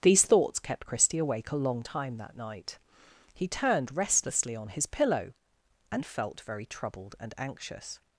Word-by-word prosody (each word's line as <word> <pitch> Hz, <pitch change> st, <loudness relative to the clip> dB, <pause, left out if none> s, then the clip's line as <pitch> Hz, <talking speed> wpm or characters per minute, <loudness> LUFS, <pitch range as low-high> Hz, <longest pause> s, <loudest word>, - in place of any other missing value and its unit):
These 190 Hz, +1 st, +9 dB
thoughts 445 Hz, -2 st, +5 dB
kept -, -, -8 dB
Christie 165 Hz, -, +5 dB
awake 135 Hz, -8 st, -3 dB
a -, -, -3 dB
long 130 Hz, -4 st, -2 dB
time 130 Hz, +1 st, -6 dB
that 105 Hz, +3 st, -15 dB
night; 110 Hz, -6 st, -10 dB, 0.5 s
he 185 Hz, 0 st, -5 dB
turned 180 Hz, -, 0 dB
restlessly 125 Hz, -10 st, +3 dB
on 110 Hz, -1 st, -10 dB
his 95 Hz, -, 0 dB
pillow, -, -, 0 dB, 0.6 s
and -, -, -3 dB
felt -, -, -6 dB
very 105 Hz, -1 st, -9 dB
troubled 100 Hz, -4 st, -10 dB
and 115 Hz, -2 st, -12 dB
anxious. 135 Hz, +1 st, -9 dB
125 Hz, 160 wpm, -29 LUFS, 110-160 Hz, 0.6 s, These